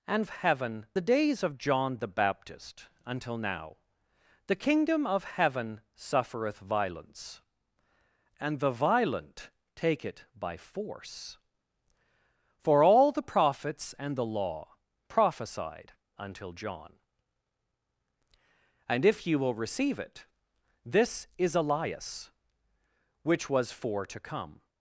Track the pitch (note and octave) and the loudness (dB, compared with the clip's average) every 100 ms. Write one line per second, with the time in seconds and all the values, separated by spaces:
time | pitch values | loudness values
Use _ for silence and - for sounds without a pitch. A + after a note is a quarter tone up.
0 | - G#3+ G#3 - F3+ C#3 B2 A2 - F#3+ | -2 -2 -2 0 2 2 -2 -6 -4 -4
1 | E3+ C4 D4+ - F3 C3+ C#3+ C3+ C3+ A#2+ | 2 4 4 2 -2 -2 0 2 2 -2
2 | A2 F#2 G2+ G2 - - - - - _ | -4 2 2 2 -10 -16 -18 -20 -20 _
3 | - B2+ B2 A#2 G#2 F2+ D#2+ - _ _ | -8 -8 -6 -4 -4 -4 -8 -18 _ _
4 | _ _ _ _ - - C4+ D4+ D#4 D#4+ | _ _ _ _ -4 -2 2 2 2 0
5 | B3+ G3 - - D#3+ B2+ A2+ G#2 _ _ | 0 -2 -2 0 2 2 -6 -8 _ _
6 | - C#3 A#2+ A#2+ G#2+ G#2 G2 G#2+ G2 E2 | 0 0 0 -4 -6 -6 -2 0 0 -4
7 | - - - - _ _ _ _ _ _ | -14 -18 -16 -18 _ _ _ _ _ _
8 | _ _ _ _ D3 D3 C#3 A#2 D3+ A#3 | _ _ _ _ -6 0 -2 2 2 4
9 | G3+ G2 D2+ - - _ _ - E3 D3+ | 2 -2 -6 -18 -20 _ _ -2 -2 -2
10 | G2+ - - G#2 F#2 E2 - F#3+ G#3 D#2+ | -6 -12 -20 -8 -8 -8 -12 -10 -10 -12
11 | - - - - _ _ _ _ _ _ | -14 -14 -16 -18 _ _ _ _ _ _
12 | _ _ _ _ _ _ - D3 E3 A3+ | _ _ _ _ _ _ 4 8 10 8
13 | C#4+ C#4+ - G3+ D3+ C3 C#3+ D3+ - - | 6 2 0 2 2 2 -8 -8 -12 -8
14 | C#3+ B2+ A2+ A2 F#2 D#2 - _ _ _ | -6 -2 -2 -2 -2 -4 -12 _ _ _
15 | _ - G3 - A2+ - D#2+ D#2+ F2 _ | _ 2 2 0 -10 -6 -8 -10 -20 _
16 | _ - G2+ F#2 F#2+ F2 G#2+ E2+ D#2 _ | _ -12 -12 -10 -12 -8 -8 -8 -14 _
17 | _ _ _ _ _ _ _ _ _ _ | _ _ _ _ _ _ _ _ _ _
18 | _ _ _ _ _ _ _ _ - A#2+ | _ _ _ _ _ _ _ _ -2 4
19 | F3+ A3 E3+ D3 C3 A2 A2+ - C#4 A3 | 4 4 0 2 2 0 -4 -2 -2 -2
20 | F2 - - _ _ _ _ _ B2 E3 | -8 -12 -20 _ _ _ _ _ 0 2
21 | A#3+ - - - F3+ E3+ D3+ D3 C#3+ D#2+ | 2 -2 -12 -2 0 2 2 0 -2 -6
22 | - - - _ _ _ _ _ _ _ | -10 -14 -16 _ _ _ _ _ _ _
23 | _ _ D3 E3 - C3+ A#2 - A#2+ G2+ | _ _ 0 0 2 0 0 -4 -4 -4
24 | F#2+ A2 - D3 D#2+ - _ _ | -4 -10 -10 -10 -10 -14 _ _